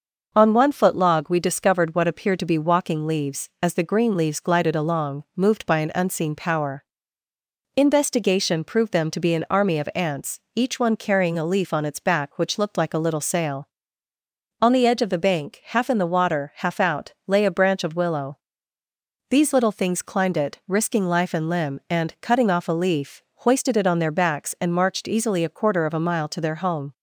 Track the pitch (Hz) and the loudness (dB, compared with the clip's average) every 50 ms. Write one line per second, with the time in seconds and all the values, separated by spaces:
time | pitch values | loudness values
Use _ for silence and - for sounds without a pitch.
0 | _ _ _ _ _ _ _ 214 220 220 214 233 269 294 277 - 226 185 - - | _ _ _ _ _ _ _ 6 6 6 6 4 4 2 2 4 4 4 4 4
1 | 185 175 165 156 151 - 175 175 160 185 - - - 202 185 175 170 165 160 175 | 2 2 2 2 0 0 -2 0 0 -2 -4 0 2 2 2 2 0 0 0 0
2 | 170 170 160 - - 208 190 175 180 160 170 156 151 170 170 180 - - 165 156 | -2 -2 -2 -2 -2 -2 -2 -2 0 -2 -2 0 2 2 0 0 0 -2 -4 -4
3 | 151 156 160 156 143 139 139 - - - _ _ - 175 - - 170 - 196 214 | -2 -2 -2 -2 -2 -4 -6 -8 -12 -12 _ _ -4 -2 -2 -2 -2 0 0 0
4 | 240 233 196 175 160 156 151 - _ - 170 175 170 160 156 156 151 160 170 165 | 2 2 2 0 0 0 -2 -4 _ 0 0 2 2 0 0 0 -2 -2 -2 -2
5 | 151 143 139 143 - _ _ - 185 208 220 - - - 165 156 156 160 - 180 | -2 -4 -6 -10 -12 _ _ 0 2 2 2 0 0 0 0 0 0 -2 -2 -2
6 | 180 185 - - 170 151 151 - - 180 165 156 147 139 135 139 _ _ _ _ | -2 -2 -2 -4 -4 -4 -4 -4 -4 -2 -2 -2 -2 -4 -6 -10 _ _ _ _
7 | _ _ _ _ _ _ _ _ _ _ _ _ _ _ _ - 285 294 285 285 | _ _ _ _ _ _ _ _ _ _ _ _ _ _ _ 2 4 4 4 2
8 | 285 - - 247 196 202 185 190 - - 175 160 160 - - 226 226 214 - 170 | 2 2 -2 0 2 2 0 0 0 0 -2 -2 -4 -2 0 0 0 2 0 -2
9 | 156 160 - - 160 170 165 160 170 _ 190 196 202 190 165 147 147 - - 175 | -2 -2 -4 -2 0 0 0 0 -2 _ 0 0 2 2 0 -2 -4 -4 -4 -4
10 | 180 156 143 135 - - - - _ _ _ 226 247 254 - - 247 226 226 - | -4 -4 -6 -6 -8 -12 -12 -12 _ _ _ -2 -2 -2 -2 -2 0 0 0 -2
11 | - - 202 196 185 170 170 170 156 165 190 202 175 - 165 156 151 151 - - | 0 0 2 2 2 2 0 -2 -2 0 0 0 0 0 -2 -2 -2 -4 -6 -4
12 | _ 190 175 151 143 - _ - 170 - - - 208 208 _ 185 160 156 - 160 | _ 0 0 0 -2 -6 _ -4 -4 -2 0 -4 -4 -2 _ -2 -2 -2 -2 -2
13 | 160 165 156 151 - - - 175 165 147 139 135 147 _ _ _ _ _ _ _ | -2 0 -2 -2 -4 -2 -2 -2 -2 -2 -4 -6 -10 _ _ _ _ _ _ _
14 | _ _ _ _ _ _ _ _ _ _ _ _ 220 240 254 262 240 233 240 233 | _ _ _ _ _ _ _ _ _ _ _ _ 2 4 4 4 4 2 2 2
15 | 240 190 190 170 170 196 185 160 143 143 - - _ - - 226 247 - 254 214 | 0 -2 -2 0 2 0 0 0 -2 -8 -14 -18 _ -4 -2 -2 0 0 0 0
16 | 180 165 175 180 180 175 165 147 143 147 _ - - 175 - - 196 175 151 139 | 0 2 2 2 2 2 0 -2 -4 -6 _ -4 -4 -4 0 0 0 0 0 -2
17 | - - _ _ _ - 190 208 208 196 170 - 190 190 190 190 - 170 160 175 | -8 -12 _ _ _ 0 2 2 2 2 2 4 2 2 2 0 -2 -4 -2 -2
18 | 175 170 160 147 139 135 135 _ _ _ _ _ _ _ _ _ _ _ _ _ | -2 0 -2 -2 -4 -6 -10 _ _ _ _ _ _ _ _ _ _ _ _ _
19 | _ _ _ _ _ _ 247 277 311 - - 262 233 220 190 - 196 180 180 - | _ _ _ _ _ _ 2 2 4 4 2 2 2 2 0 0 -2 -2 -2 -4
20 | - - - 202 190 185 170 156 147 139 - _ _ - 185 208 226 - - 214 | -6 -4 -2 0 0 0 0 0 -2 -2 -6 _ _ -2 -2 -2 0 0 0 0
21 | 190 175 175 175 180 - - 165 156 160 175 175 160 143 139 139 _ _ 170 170 | 0 2 0 0 0 0 -2 -4 -2 -2 -2 -2 -2 -4 -6 -8 _ _ -2 -2
22 | 165 160 - _ - - 240 262 247 202 175 175 - - 165 165 180 190 170 147 | -2 -4 -6 _ -2 0 2 2 2 2 2 0 0 -2 -2 0 0 0 0 -2
23 | 139 - - - _ _ _ _ - 233 269 262 - 269 226 214 190 185 175 170 | -4 -6 -12 -20 _ _ _ _ 2 2 2 2 0 0 0 2 2 2 2 2
24 | 160 156 151 185 180 170 151 143 _ - - _ 180 175 175 175 185 190 - - | 0 0 0 0 0 0 0 -4 _ -10 -8 _ -4 -2 0 0 0 0 -2 -4
25 | - - 196 226 - 233 196 175 165 156 _ - - 214 202 175 160 151 170 160 | -6 -2 -2 -2 0 0 0 0 -2 -2 _ -2 -2 0 0 2 0 0 -2 -2
26 | 165 170 175 165 151 151 - 175 156 156 156 160 185 185 170 151 139 147 - _ | -2 -2 -2 -2 -4 -4 -6 -4 -4 -4 -4 -4 -4 -4 -4 -4 -6 -10 -12 _